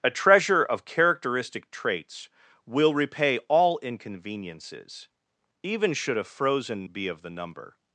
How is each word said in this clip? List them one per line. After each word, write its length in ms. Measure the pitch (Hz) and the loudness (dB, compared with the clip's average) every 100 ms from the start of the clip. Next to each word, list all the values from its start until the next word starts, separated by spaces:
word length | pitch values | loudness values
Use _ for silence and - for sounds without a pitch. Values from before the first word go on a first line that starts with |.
A 60 | 127 | 0
treasure 540 | - 190 196 - 180 | 2 6 6 6 2
of 220 | - 113 | 2 -2
characteristic 840 | - - 170 160 135 123 120 107 _ | -2 2 2 2 -2 -4 -4 -10 _
traits 580 | - 120 90 - - - _ _ _ | -6 -2 -4 -6 -18 -20 _ _ _
will 280 | - 127 156 | -4 2 4
repay 420 | 147 139 - 143 123 - | 2 -2 0 0 0 2
all 300 | 156 175 170 | 4 4 0
inconveniences, 1200 | 127 117 113 95 98 104 90 80 - 65 50 - - _ _ _ _ _ | -6 -8 -10 -12 -10 -8 -10 -12 -16 -18 -16 -20 -20 _ _ _ _ _
even 320 | 180 220 202 | -6 -2 0
should 240 | 143 - 110 | -2 -2 -4
a 60 | |
frozen 640 | 95 - 135 139 120 107 92 | -4 -2 0 0 -2 -8 -8
be 160 | 90 95 | -6 -6
of 160 | 80 | -6
the 60 | 85 | -12
number. 480 | 85 85 80 50 _ _ | -10 -12 -12 -18 _ _